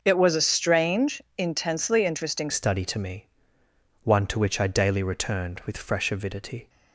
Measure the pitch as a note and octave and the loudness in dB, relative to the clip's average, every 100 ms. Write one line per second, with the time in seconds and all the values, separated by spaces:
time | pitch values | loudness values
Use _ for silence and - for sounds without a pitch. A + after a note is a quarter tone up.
0 | - F#3 F#3 D#3+ - - E3+ E3 E3 G3 | 4 6 4 4 0 0 4 4 4 2
1 | C#4+ - _ - F3 D#3+ E3+ D#3+ - A3+ | 0 -2 _ -4 -4 -2 -4 -4 0 2
2 | F#3 D#3+ D#3 - D3+ - A2 F#2+ F2+ G#2+ | 2 -2 -6 -4 -4 -2 0 0 -2 -4
3 | F#2+ F#2 _ _ _ _ _ _ _ _ | -6 -10 _ _ _ _ _ _ _ _
4 | A2 G#2 G2 A2+ G#2 - F#2+ G2+ G2 G2 | 2 4 4 0 0 2 0 2 2 2
5 | F#2 F2+ - G2 F2+ E2+ - - - G2+ | -2 -4 -4 -4 -4 -8 -10 -10 -4 -4
6 | - G2 G2 G2 - A#2 - _ _ | -2 -4 -6 -8 -10 -12 -14 _ _